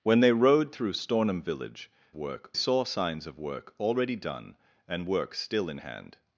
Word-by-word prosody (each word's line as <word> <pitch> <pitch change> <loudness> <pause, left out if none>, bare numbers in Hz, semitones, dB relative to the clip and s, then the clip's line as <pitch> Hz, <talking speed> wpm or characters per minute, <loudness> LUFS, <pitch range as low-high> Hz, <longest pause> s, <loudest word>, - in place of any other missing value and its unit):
When 115 +1 +6
they 125 -1 +8
rode 140 +5 +6
through 115 -10 -3
Stornham 110 -6 +1
village - - -8 0.2
work 75 -2 -9
saw 130 0 +3
signs 85 -8 -3
of 80 - -13
work 75 -2 -9
already 125 +1 +1
done - - -9 0.3
and 85 +1 -5
work 95 - -1
still - - -2
in 70 - -9
hand. - - -13
110 Hz, 170 wpm, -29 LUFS, 85-125 Hz, 0.3 s, they